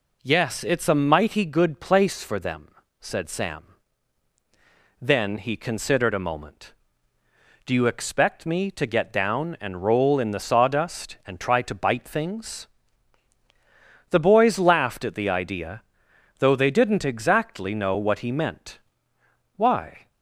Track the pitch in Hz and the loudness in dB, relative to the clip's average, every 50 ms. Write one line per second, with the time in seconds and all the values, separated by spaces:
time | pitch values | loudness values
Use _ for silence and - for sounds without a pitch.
0 | _ _ _ _ _ 127 147 180 165 123 - - - - 175 165 - - 156 147 | _ _ _ _ _ 2 2 2 2 0 -4 -8 -4 -4 -4 -2 0 0 2 2
1 | 139 143 151 175 220 214 - 214 202 160 135 165 175 170 143 _ - - 185 196 | 4 4 4 4 4 2 0 -2 -4 0 2 2 2 2 0 _ -2 2 4 4
2 | 202 185 - - - - 110 98 90 90 80 78 73 _ _ - _ _ _ _ | 4 2 -2 -8 -8 -6 -6 -4 -4 -6 -8 -8 -14 _ _ -20 _ _ _ _
3 | - - - 101 85 - - - 107 85 78 78 78 _ _ _ _ _ _ _ | -14 -8 -6 -6 -6 -6 -6 -6 -6 -6 -6 -10 _ _ _ _ _ _ _ _
4 | _ _ _ _ _ _ _ _ _ _ _ _ _ _ _ _ _ _ _ _ | _ _ _ _ _ _ _ _ _ _ _ _ _ _ _ _ _ _ _ _
5 | 127 120 143 123 104 101 104 107 101 117 107 - - 127 113 101 - - 143 123 | 0 2 2 2 2 -2 -4 -6 -6 -8 -8 -6 -6 -6 -6 -6 0 0 0 2
6 | 120 113 104 98 92 85 80 76 76 76 _ _ - - _ _ _ _ _ _ | 2 0 0 0 -4 -4 -6 -8 -12 -16 _ _ -20 -20 _ _ _ _ _ _
7 | _ _ _ _ _ _ _ _ _ _ _ _ _ - 127 123 120 120 - - | _ _ _ _ _ _ _ _ _ _ _ _ _ 0 2 2 2 2 0 -2
8 | - - - - 151 202 - _ - 160 165 180 196 196 - - 151 117 107 113 | -10 -6 -4 -2 -2 -2 -4 _ -6 -4 -4 -2 -4 -4 -4 -6 -6 -2 0 -2
9 | 95 - - 101 98 101 110 131 156 170 165 - 101 101 92 87 90 107 113 123 | -2 -2 -2 -2 -2 0 -2 -4 -4 -8 -10 -10 -10 -10 -8 -2 0 2 2 4
10 | 131 139 143 139 120 107 101 95 - - 127 117 123 131 139 143 165 175 - - | 4 2 2 0 0 -2 -4 -6 -2 2 4 4 4 4 2 -2 -4 -4 -8 -14
11 | - - - _ _ - 95 87 - - 123 123 120 - 117 95 - 98 120 120 | -14 -16 -18 _ _ -16 -14 -8 -2 0 0 0 0 -4 -8 -2 0 0 0 -2
12 | _ - - 156 151 175 208 226 214 - - - - _ _ _ _ _ _ _ | _ -8 -6 -6 -6 -6 -8 -10 -12 -14 -16 -16 -18 _ _ _ _ _ _ _
13 | _ _ _ _ _ _ _ _ _ _ _ _ _ _ _ _ _ - - _ | _ _ _ _ _ _ _ _ _ _ _ _ _ _ _ _ _ -20 -20 _
14 | _ _ - 175 147 185 214 220 226 233 190 190 180 175 175 160 135 117 - - | _ _ 0 4 6 8 8 8 8 6 4 4 4 4 6 4 2 -2 -4 -4
15 | - 110 82 107 104 98 90 90 92 85 98 87 80 80 95 110 _ _ _ _ | -6 -6 -4 -2 -2 0 0 0 -2 -4 -6 -8 -8 -10 -12 -14 _ _ _ _
16 | _ _ _ _ _ _ _ _ 139 135 139 123 135 135 135 220 247 208 214 175 | _ _ _ _ _ _ _ _ 2 2 4 4 2 2 4 2 2 4 2 0
17 | - 139 120 110 107 151 190 226 220 - _ - 95 95 107 107 101 95 95 101 | 0 -4 -6 -2 0 2 2 2 0 -4 _ -8 -6 -6 -4 -2 -2 0 0 0
18 | 104 104 101 - - 120 123 151 160 120 80 - _ - - _ _ _ _ _ | 0 0 -2 -2 -2 -6 -4 -4 -4 -4 -6 -10 _ -20 -20 _ _ _ _ _
19 | _ _ _ _ _ _ _ _ _ _ _ - 208 254 220 95 80 - - - | _ _ _ _ _ _ _ _ _ _ _ 0 0 2 2 0 -4 -10 -18 -20
20 | _ _ _ _ | _ _ _ _